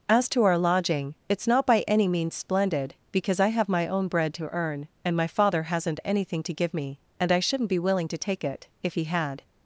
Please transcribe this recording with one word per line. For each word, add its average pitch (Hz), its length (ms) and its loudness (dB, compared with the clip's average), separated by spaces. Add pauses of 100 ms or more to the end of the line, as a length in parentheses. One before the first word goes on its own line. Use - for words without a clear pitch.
As 233 200 4
to 247 140 2
our 180 140 6
lodging, 170 580 0 (140)
it's - 180 -2
not 247 200 2
by 220 200 4
any 214 200 2
means 170 280 0
splendid, 180 600 -2 (160)
because 190 280 0
I 196 100 4
have 220 200 0
my 175 180 0
own 190 200 -2
bread 160 280 0
to 156 140 -6
earn, 156 400 -4 (160)
and 175 100 0
my 165 120 0
father 185 360 2
hasn't 160 400 -4
anything 190 400 -2
to 175 100 -6
give 170 200 -2
me, 139 280 -6 (180)
and 180 120 0
I 180 80 4
shouldn't 247 300 -2
be 185 100 0
willing 180 300 0
to 160 80 -4
take - 260 -6
it, 135 260 -6 (120)
if 175 140 -4
he 160 100 -2
had. 156 380 -4 (220)